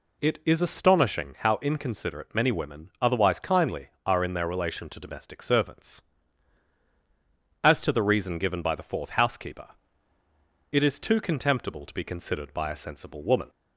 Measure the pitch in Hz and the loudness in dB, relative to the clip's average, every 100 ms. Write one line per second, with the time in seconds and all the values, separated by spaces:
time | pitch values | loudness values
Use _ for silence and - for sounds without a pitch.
0 | _ _ 151 151 - 160 170 - 185 185 | _ _ -2 0 0 2 2 4 6 6
1 | 123 - 69 - 110 110 143 151 131 110 | 4 0 -8 -2 0 2 0 -2 -4 -4
2 | 87 76 - 107 127 92 73 73 82 _ | -6 -6 -4 0 0 0 -4 -10 -16 _
3 | 123 120 98 87 - 185 147 78 67 _ | 0 6 4 4 0 2 2 -2 -10 _
4 | - 92 90 90 85 90 85 - 80 - | -2 0 0 -2 -2 -2 -4 -6 -12 -12
5 | - 73 - - - 123 104 - - - | -12 -12 -14 -16 2 2 2 -8 -16 -16
6 | _ _ _ _ _ _ _ _ _ _ | _ _ _ _ _ _ _ _ _ _
7 | _ _ _ _ _ _ 151 156 - 117 | _ _ _ _ _ _ 4 4 2 2
8 | 104 104 90 85 92 87 82 80 - 85 | 4 2 2 -2 -2 0 -2 -2 -4 -6
9 | 73 - 120 - 87 - - _ _ _ | -2 0 0 0 -10 -12 -18 _ _ _
10 | _ _ _ _ _ _ _ 143 143 - | _ _ _ _ _ _ _ 2 2 0
11 | - 220 - 147 143 131 - 76 73 - | -2 -2 0 -2 0 0 -2 -8 -8 -8
12 | 85 87 - 78 73 - 78 76 - 73 | -6 -8 -4 -4 -4 -4 -4 -4 -8 -10
13 | - 76 80 120 - _ _ | -12 -8 0 0 0 _ _